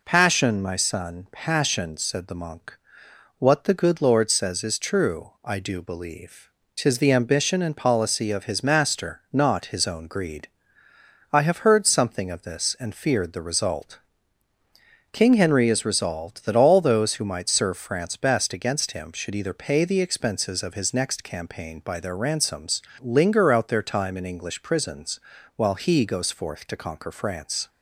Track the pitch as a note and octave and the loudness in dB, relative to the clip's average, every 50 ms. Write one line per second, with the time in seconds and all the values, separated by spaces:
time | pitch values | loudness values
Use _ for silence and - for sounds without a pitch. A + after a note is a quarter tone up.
0 | _ - - F3 F3+ F3 - - C#3+ A#2+ G#2+ G2 F#2+ F#2+ F#2 F2+ - - - G2 | _ 2 4 4 6 6 4 4 2 2 2 0 -2 -2 -2 -2 -2 -2 -2 -4
1 | F2 F2 F2 F2+ F#2+ _ - - - D#3+ E3 D#3 C#3+ - - - F2+ D#2+ D#2 D2+ | -6 -6 -10 -12 -16 _ -16 -8 -4 -2 0 0 0 0 -2 -2 -4 -6 -6 -8
2 | - - - F#2+ F2+ - F2+ F2 E2+ E2 D#2+ E2 _ - - _ _ _ - - | -8 -6 -6 -8 -8 -8 -10 -10 -8 -10 -12 -14 _ -20 -20 _ _ _ -20 -20
3 | - - - - - _ _ _ C3 C3 C#3 - _ - G3 - - F3 E3+ - | -20 -20 -20 -20 -20 _ _ _ 4 4 4 4 _ -2 0 2 2 2 2 4
4 | D3+ C3 A#2 A2 A2 - - - G#2 F#2 F2+ F2 - A2 - - - - - G3 | 4 4 6 4 4 2 0 -2 -2 -4 -6 -6 -6 -6 -6 -6 -4 -2 0 0
5 | E3+ G#2+ E2 D#2+ E2 - _ _ - - G#2 G2 F#2 - G2 F2+ F2 - F2 E2+ | 0 0 -2 -4 -10 -16 _ _ -8 -6 -6 -6 -4 -6 -6 -6 -6 -8 -8 -8
6 | F2 E2+ D#2+ E2 F2 - - - - _ _ _ _ _ _ - - D3 B2 A#2+ | -8 -10 -12 -14 -16 -20 -20 -20 -20 _ _ _ _ _ _ 0 2 2 2 4
7 | D3+ C#3 C3 B2+ A#2+ A#2 C#3 D3 - - - F#3 F3 D#3+ D3 - - B2+ A#2+ A2+ | 4 4 6 4 4 4 2 2 2 0 0 0 -2 -2 -4 0 2 2 4 4
8 | A2 G#2 - - A#2 G#2 G#2 G2 - - G2+ G2 - C3+ D3+ D#3 D3 - - - | 2 0 0 -2 -2 -2 -2 -4 -4 -4 -4 -2 0 2 2 2 2 0 -2 -4
9 | F#2+ E2+ - - _ _ - C3 D3 C3+ G#2+ E2+ - - - F2+ - G2+ F2 D#2+ | -6 -10 -10 -14 _ _ 0 2 2 2 2 0 -2 -6 -4 -2 -2 -2 -4 -8
10 | D#2+ E2 - G2 F#2 D#2+ D2+ D2+ - _ _ _ _ _ _ _ _ _ _ _ | -12 -8 -6 -6 -6 -6 -8 -12 -14 _ _ _ _ _ _ _ _ _ _ _
11 | - _ _ _ _ _ - D3 D3 E3 F3 - - A3 G#3+ G#3+ G3+ - - - | -20 _ _ _ _ _ 2 2 4 2 -2 2 4 4 4 6 4 2 2 2
12 | B2 A2+ _ - G2 F2+ F2 E2 _ F2+ E2 E2 - - - _ B2+ A2 - - | 2 0 _ -6 -6 -6 -8 -8 _ -12 -8 -6 -6 -6 -4 _ -8 -10 -8 -4
13 | - D#3+ C3+ G#2 F2 E2 - F2+ D#2+ E2+ E2 - A2 F#2+ E2 C#2+ - _ - - | 0 0 2 2 0 -2 -6 -8 -8 -4 -4 -2 -2 -2 -2 -4 -8 _ -20 -20
14 | _ _ _ _ _ _ _ _ _ _ _ _ _ _ _ _ _ _ _ _ | _ _ _ _ _ _ _ _ _ _ _ _ _ _ _ _ _ _ _ _
15 | _ _ - - A3 B3 B3+ G#3+ F#3 D#3+ D3 C3 A#2+ A#2 A2 - - A2 G2 - | _ _ 2 4 6 6 8 6 6 6 6 6 4 4 2 0 0 -2 -2 -2
16 | G2+ F2 D#2+ D#2+ E2 - _ - _ - G#2 A#2 C3 D3+ F3+ G3 E3 C#3+ A2+ A2 | -2 -4 -4 -6 -10 -12 _ -8 _ 2 6 6 8 8 8 6 6 4 4 4
17 | G#2+ G#2+ - - A2+ G2+ F#2 F2+ F2+ - - - A2 F#2+ F2 - - - G2+ F2+ | 2 0 -2 -4 -4 -4 -4 -6 -4 -2 0 0 0 0 -2 -6 -8 -8 -6 -6
18 | E2+ - - - - C3+ B2+ G#2+ - - - F2+ - A#2+ C#3 D#3 - - - E2 | -6 -8 -6 -2 0 2 2 2 0 -4 -6 -4 -4 -2 -2 -2 -4 -6 -6 -12
19 | D#2 E2 - - - - G2 G#2 F#2+ F#2+ - - - - C#3+ D3+ E3+ F3 G3 F#3+ | -12 -10 -12 -10 -8 -6 -6 -6 -6 -6 -8 -8 -4 0 0 0 2 2 0 -2
20 | F#3 - - - - A#2 G2 - - - F#2 F2+ - F#2 F2 G#2 F#2+ - - B2+ | 0 -2 -4 -2 -2 -2 -2 -2 -6 -6 -6 -6 -6 -6 -6 -4 -4 -2 -2 -2
21 | C3 - - - _ - - F2+ E2+ - - - E2+ D#2+ D#2+ D#2 _ - F2+ E2+ | -2 -2 -6 -10 _ -12 -10 -10 -10 -10 -12 -12 -12 -12 -12 -10 _ -8 -8 -6
22 | F2 F#2 F2+ F#2 A#2 C#3+ D#3+ D#3 - - - D2 D#2+ - - - - - - - | -6 -8 -6 -4 -2 -2 0 -2 -2 -4 -4 -10 -8 -8 -8 -8 -8 -14 -20 -12
23 | - A#2+ A#2 C3+ E3+ G3+ A3 A3+ G3 D#3 B2 A#2 A2 - A#2+ A2 G2+ - - G#2 | -8 2 4 4 4 6 4 4 4 6 4 4 2 0 -2 -2 -2 -2 -2 -2
24 | F#2+ F#2+ F#2 F#2+ F2+ F#2 F2+ E2+ F2 F2 - - - - E3 D#3+ - - D2 C#2+ | -2 -2 -4 -6 -6 -8 -8 -8 -8 -10 -10 -10 -4 -2 -2 -2 -2 -4 -8 -12
25 | D#2+ - - - _ - - - - _ _ - A2+ G2+ G2 - - - F3 D3+ | -10 -12 -12 -12 _ -20 -20 -20 -20 _ _ -2 0 0 0 0 0 2 2 2
26 | A2+ F#2+ A2 F2+ F2+ - - - F#2 D#2+ D2+ - - - G#2 - - E2+ D#2+ - | 2 0 -2 -4 -4 -6 -6 -6 -8 -8 -8 -12 -12 -12 -12 -10 -10 -12 -12 -10
27 | - E2 - - - G#2+ F#2 D#2+ D2+ - - - - _ _ _ | -12 -12 -10 -6 -6 -6 -6 -6 -10 -8 -8 -8 -8 _ _ _